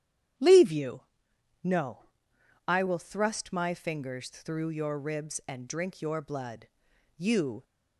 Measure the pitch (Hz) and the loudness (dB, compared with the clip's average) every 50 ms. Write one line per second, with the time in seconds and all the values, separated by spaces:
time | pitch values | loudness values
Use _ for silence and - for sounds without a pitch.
0 | _ _ _ _ _ _ _ _ 254 339 381 370 320 170 156 147 139 127 - - | _ _ _ _ _ _ _ _ 8 10 10 10 10 8 4 -4 -4 -6 -8 -12
1 | _ _ _ _ _ _ _ _ _ _ _ _ - 180 185 175 147 123 107 - | _ _ _ _ _ _ _ _ _ _ _ _ -2 0 2 2 0 -2 -8 -14
2 | - _ _ _ _ _ _ _ _ _ _ _ _ - 175 185 190 185 180 165 | -20 _ _ _ _ _ _ _ _ _ _ _ _ 0 0 2 2 0 -2 -4
3 | - - - 196 214 220 214 - - - - 180 175 175 175 - - 170 160 151 | -6 -10 -4 -2 -2 -2 -2 -6 -10 -6 -4 -4 -2 -4 -4 -6 -6 -6 -6 -6
4 | 131 131 127 127 123 - - - - - 160 160 160 160 160 156 151 151 147 147 | -8 -8 -10 -10 -12 -14 -18 -14 -10 -8 -6 -4 -4 -4 -4 -4 -4 -4 -4 -6
5 | 135 151 156 151 151 151 - - _ - 139 127 123 123 151 160 180 190 - - | -6 -6 -6 -6 -8 -8 -12 -12 _ -10 -12 -12 -10 -10 -6 -6 -6 -8 -8 -8
6 | 160 151 156 160 143 - 143 135 127 120 113 113 - _ _ _ _ _ _ _ | -6 -6 -6 -6 -6 -6 -8 -8 -8 -8 -12 -14 -18 _ _ _ _ _ _ _
7 | _ _ _ - 170 208 240 208 156 131 110 117 _ _ _ _ _ _ _ | _ _ _ -6 -2 0 2 2 0 -2 -6 -8 _ _ _ _ _ _ _